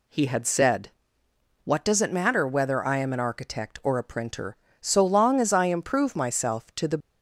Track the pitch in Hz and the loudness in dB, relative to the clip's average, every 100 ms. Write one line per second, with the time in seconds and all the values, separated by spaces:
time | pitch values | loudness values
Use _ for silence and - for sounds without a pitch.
0 | _ - 135 123 117 - 135 101 - _ | _ -4 -2 -2 -2 2 2 2 -6 _
1 | _ _ _ _ _ _ - 151 - 208 | _ _ _ _ _ _ -2 -2 2 0
2 | 214 180 190 247 135 139 135 131 135 135 | 0 0 0 0 0 0 0 0 0 -2
3 | 135 127 123 - 131 - 107 - 143 127 | -2 -2 -4 -4 -10 -8 -8 -4 -2 -2
4 | - 120 117 - 101 - _ _ - 202 | -4 -8 -6 -8 -10 -12 _ _ 0 2
5 | 190 202 233 269 220 196 180 175 - 269 | 4 4 4 2 2 2 2 -2 -2 0
6 | 277 165 127 - 120 113 - - 160 156 | 0 0 -2 -2 -2 -4 -8 -6 -4 -4
7 | - _ | -6 _